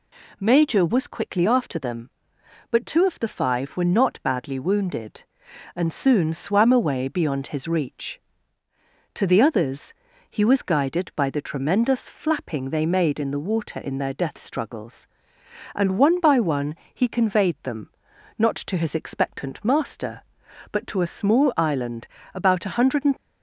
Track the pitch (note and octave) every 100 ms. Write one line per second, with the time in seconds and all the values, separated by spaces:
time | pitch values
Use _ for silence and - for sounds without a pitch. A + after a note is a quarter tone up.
0 | _ - - - G3 C4+ D4+ G#3 E3+ A#3+
1 | - - - F3+ F#3 B3+ - D#3 B2 A#2
2 | A#2+ _ _ _ _ - _ A#3+ - E4
3 | F#4 - A3+ - C#3 B2 C3+ - F3 F#3+
4 | F3+ - C#3+ B2+ C#3 C3+ D3 G#3 F#3+ C3+
5 | A2 - _ _ - - - - E3 -
6 | C4+ A#3 D#3+ D#3+ - G3+ A#3 B3+ E3+ C3
7 | C3+ F3 D#3 C#3 C3 C#3 D#3 E3 C3 -
8 | - - _ _ _ _ _ _ _ _
9 | _ - F3+ F3+ D4 A3 C#3 C#3 - -
10 | _ _ _ - G#3 C4 - D3+ C3+ E3
11 | F3+ - C#3 D3 - C#3 C#3 G3+ A#3 B3+
12 | - - D#4 D4+ - C#3+ C3 D3+ D#3+ F#3
13 | E3 C#3+ C#3 C#3+ E3 A3 - - - C3+
14 | C3+ C#3 E3 - - - A2+ A2+ A2 -
15 | - _ _ _ _ - - - G3 F#3+
16 | D4 F4+ D#4+ C4+ F3+ C#3+ C#3+ D#3+ _ _
17 | B3 - A3+ G#3+ F#3+ - - A2+ A2 _
18 | _ - - - A3 - - F3+ D#3+ D#3
19 | - - F3+ - C3+ - A3 D4 C4+ -
20 | A#2+ A2+ _ _ _ - - - - F#3+
21 | E3+ - G3 A#3 D4 - D#3+ C#3 B2 A#2
22 | - - - F#3+ F#3 F#3 F#3 G3 C4 C#4+
23 | C#4+ - _ _